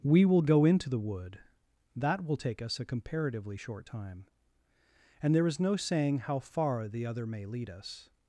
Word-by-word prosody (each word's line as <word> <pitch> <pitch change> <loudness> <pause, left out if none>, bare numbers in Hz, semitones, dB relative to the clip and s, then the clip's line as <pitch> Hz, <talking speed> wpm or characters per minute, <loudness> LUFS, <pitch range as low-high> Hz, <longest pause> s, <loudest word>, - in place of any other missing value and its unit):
"We 165 +7 +8
will 185 -2 +6
go 150 -1 +6
into 170 -3 +5
the 125 -3 -1
wood; 100 -3 -8 0.6
that 160 +9 -1
will 150 -3 -1
take 125 -4 -6
us 115 0 -4
a 125 - -6
comparatively 115 -4 -5
short 105 0 -11
time, 95 -4 -12 1.0
and 150 +1 +3
there 165 +1 +5
is 165 0 -2
no 195 +2 +2
saying 145 -6 0
how 135 +2 -4
far 130 -7 -2
the 115 +2 -6
other 115 0 -6
may 110 -3 -8
lead 120 +3 -8
us. 100 - -13
125 Hz, 190 wpm, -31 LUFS, 110-155 Hz, 1.0 s, We